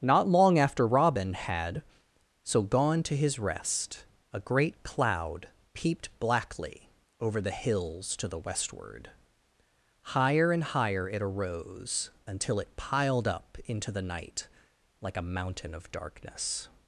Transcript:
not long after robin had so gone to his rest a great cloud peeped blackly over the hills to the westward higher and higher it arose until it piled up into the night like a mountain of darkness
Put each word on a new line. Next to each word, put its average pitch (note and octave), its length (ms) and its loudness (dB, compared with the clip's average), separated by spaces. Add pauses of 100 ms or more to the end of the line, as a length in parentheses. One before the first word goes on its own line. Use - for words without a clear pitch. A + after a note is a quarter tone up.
not D3 260 4
long F#3 300 8
after C#3 300 4
robin A#2+ 460 4
had E2+ 500 -4 (600)
so A2+ 200 2
gone D3 400 2
to D#3 120 -2
his C#3+ 220 0
rest - 680 -4 (280)
a G#2 60 -4
great C3+ 420 0
cloud F2 680 -2 (240)
peeped - 360 -2 (100)
blackly - 680 -2 (300)
over A2 200 0
the F#2+ 120 -2
hills F#2 680 -2
to G#2 100 -6
the E2 120 -6
westward - 720 -6 (920)
higher D3 500 2
and E3+ 120 0
higher G#2 440 0
it G2+ 140 -4
arose F#2 880 -4 (180)
until G2+ 340 -2
it - 160 -12
piled C3+ 500 0
up F2 380 -6
into G#2+ 260 -4
the G2 100 -2
night F2 460 -8 (540)
like F#2+ 160 -6
a F2+ 40 -2
mountain F2+ 540 -6
of - 160 -14
darkness - 760 -10 (180)